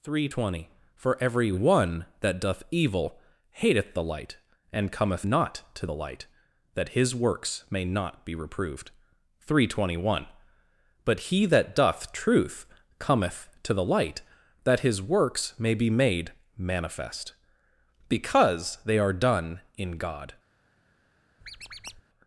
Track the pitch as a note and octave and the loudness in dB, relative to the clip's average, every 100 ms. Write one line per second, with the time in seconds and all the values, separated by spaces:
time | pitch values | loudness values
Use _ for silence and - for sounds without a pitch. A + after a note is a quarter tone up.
0 | - D3+ C#3+ - G#2+ E2+ E2 _ _ _ | -2 -2 0 0 -2 -2 -8 _ _ _
1 | B2+ - B2+ A#2+ A2+ F#2 B2+ F#3+ F2+ E2 | 0 2 2 2 2 4 4 4 4 -2
2 | F2 _ G#2 F2+ G2 F#2+ - E3+ D3 F#2 | -8 _ -2 0 -2 -2 -2 0 2 0
3 | D#2+ - _ _ _ - A3+ A#2 - F2+ | -2 -6 _ _ _ 0 2 2 0 -4
4 | E2 D2+ - - _ _ _ G#2+ G2 - | -4 -6 -10 -18 _ _ _ -4 -4 0
5 | G#2 F2+ G2 C#3+ D3+ - - - F2 D2+ | 0 0 0 0 0 -6 -18 -10 -8 -6
6 | D2 A#1+ - _ _ _ _ - E2+ B2 | -8 -10 -18 _ _ _ _ -6 -2 0
7 | B2+ B2 A#2 - - - _ F#2+ F2+ G2+ | 0 2 0 -2 -6 -10 _ -4 -2 -2
8 | F2+ - - D#2+ D2+ - F2+ C2+ - - | -4 -8 -10 -8 -8 -4 -4 -6 -14 -20
9 | _ _ _ _ - D3+ A#2 - F#2+ E2+ | _ _ _ _ 0 2 4 2 -2 0
10 | G2 F2 - - - _ _ _ _ _ | 0 -2 -4 -20 -20 _ _ _ _ _
11 | - A2+ - F#3 G#3 C#3 - - A#2 - | -2 -2 0 0 4 4 4 2 2 0
12 | - - - A3 - - - - _ _ | -10 -4 2 2 2 -8 -18 -20 _ _
13 | - B2+ F2 - - - - G2 F#2 G3 | 0 2 2 -4 -18 -14 -2 0 2 0
14 | F2 - - _ _ _ - B2 C3 G2 | 0 -6 -18 _ _ _ 0 2 2 0
15 | G2 G3 C3+ - - - A2+ A2 A#2 A2+ | 0 0 2 -2 -8 -2 0 2 2 2
16 | C3+ F2 E2+ - _ - F2+ F2+ D#2+ - | 2 0 -4 -14 _ -8 -4 -2 -4 -8
17 | A#1 - - _ _ _ _ _ _ _ | -10 -10 -14 _ _ _ _ _ _ _
18 | - A2+ - C4+ D3+ E2+ F2 - G#2+ A2 | -4 -2 2 4 4 2 -6 -6 0 2
19 | G2+ F2+ B2+ G2+ E2 F2 _ - F#2 E2 | 2 2 2 2 -2 -10 _ -8 -8 -6
20 | F2 D2 C#2 - _ _ _ _ _ _ | -6 -8 -14 -20 _ _ _ _ _ _
21 | _ _ _ _ - - - - - - | _ _ _ _ -20 -20 -18 -18 -18 -20
22 | _ _ | _ _